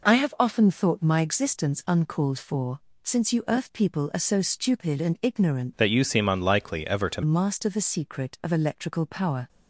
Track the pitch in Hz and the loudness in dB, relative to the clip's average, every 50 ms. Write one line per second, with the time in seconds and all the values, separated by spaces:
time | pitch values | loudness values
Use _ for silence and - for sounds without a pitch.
0 | - 208 226 254 277 285 - - 247 226 - - 220 196 - - - 170 160 - | 6 4 4 4 2 -2 0 0 0 0 4 4 4 4 4 2 0 0 0 2
1 | 165 156 160 160 160 160 - - 269 277 - - 165 143 143 - - - 170 170 | 2 2 2 2 2 0 -2 -2 -2 -2 -2 -2 -2 -2 -2 -4 -2 0 2 2
2 | 165 - - - 147 139 135 - - - 151 139 127 123 127 - - - - - | 2 0 -2 -2 -2 -2 -2 -6 -6 -6 -4 -4 -4 -4 -6 -8 -12 -20 -20 -12
3 | _ - - 240 220 - 240 233 - - 220 254 - - - - 214 180 - 151 | _ -2 -2 -2 0 0 -2 -2 0 0 -2 -2 -2 -8 -2 0 0 0 0 -2
4 | 143 - - 175 - - 208 196 180 - - - - 254 254 - - 165 143 135 | -4 -2 -4 -4 -2 0 0 0 0 -2 -4 -4 -2 -2 -2 0 0 -4 -2 0
5 | 165 170 165 - - 247 - - 190 160 139 127 123 123 - - 113 101 107 127 | 0 -2 -2 0 -2 -2 0 2 2 2 2 0 -4 -6 0 0 2 2 4 2
6 | 135 - - 113 104 101 95 92 90 95 101 104 - - - 80 76 - 98 101 | 2 2 2 2 2 2 0 2 2 4 2 2 2 -2 -6 -6 -4 -4 -2 -2
7 | 98 87 - - - 151 156 170 190 202 196 - - 214 180 214 - - - 180 | -2 -2 -2 -2 0 0 0 0 0 -2 -4 -4 -6 -4 -4 -2 -4 -4 -4 -6
8 | 147 _ - - 131 131 - _ - 165 175 160 156 151 - _ - 160 - 170 | -6 _ -6 -8 -8 -8 -8 _ -4 -2 0 0 0 0 -2 _ -10 -6 -4 -4
9 | 160 - - - 190 170 139 127 123 - _ _ _ | -4 -4 -4 -4 -2 -2 -2 -4 -6 -10 _ _ _